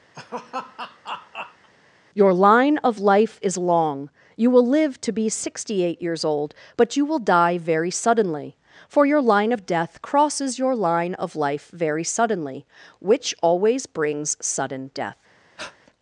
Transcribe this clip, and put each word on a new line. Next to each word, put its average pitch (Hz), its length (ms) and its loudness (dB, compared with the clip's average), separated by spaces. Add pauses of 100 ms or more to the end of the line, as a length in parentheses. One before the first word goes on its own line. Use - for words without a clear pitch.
(2250)
Your 196 200 4
line 226 500 4
of 220 160 0
life 196 400 2
is 180 160 -4
long; 160 540 -2 (260)
you 233 140 2
will 247 180 6
live 294 320 0
to 226 120 -4
be 220 180 -2
sixty - 520 -6
eight 170 200 -2
years 165 240 -4
old, 147 260 -2 (240)
but 233 200 2
you 285 80 2
will 302 160 -2
die 175 360 4
very 165 360 -2
suddenly, 175 640 -2 (320)
for 294 180 2
your 294 140 2
line 220 320 4
of 226 160 -4
death 170 340 -4
crosses 285 580 -2
your 262 160 0
line 175 420 0
of 175 200 -8
life 143 380 -2
very 165 300 -2
suddenly, 165 600 -4 (360)
which 233 420 0
always 202 440 2
brings 151 540 -4
sudden 135 540 -6
death." 107 240 -10 (840)